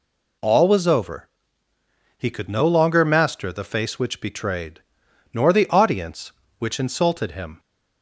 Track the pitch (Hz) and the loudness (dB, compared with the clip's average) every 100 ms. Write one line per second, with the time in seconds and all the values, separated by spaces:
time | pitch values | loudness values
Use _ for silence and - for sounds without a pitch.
0 | _ _ _ _ 110 117 180 202 175 143 | _ _ _ _ 2 4 6 4 2 0
1 | 87 73 _ _ _ _ _ _ _ _ | -2 -14 _ _ _ _ _ _ _ _
2 | _ _ 120 - 98 104 160 170 165 165 | _ _ -6 -6 -6 0 2 4 4 4
3 | 156 156 156 - 92 87 98 113 110 - | 4 2 2 -2 -8 -8 -6 -4 -4 -4
4 | 123 - 104 - 104 90 80 - _ _ | -6 -6 -10 -6 -6 -6 -8 -14 _ _
5 | _ _ _ 113 143 190 190 180 214 95 | _ _ _ 2 4 4 2 2 2 0
6 | 82 - - _ _ _ 113 - 131 - | -6 -12 -18 _ _ _ -8 -4 -6 0
7 | 170 165 101 95 82 90 _ _ _ _ | -2 0 -6 -8 -12 -14 _ _ _ _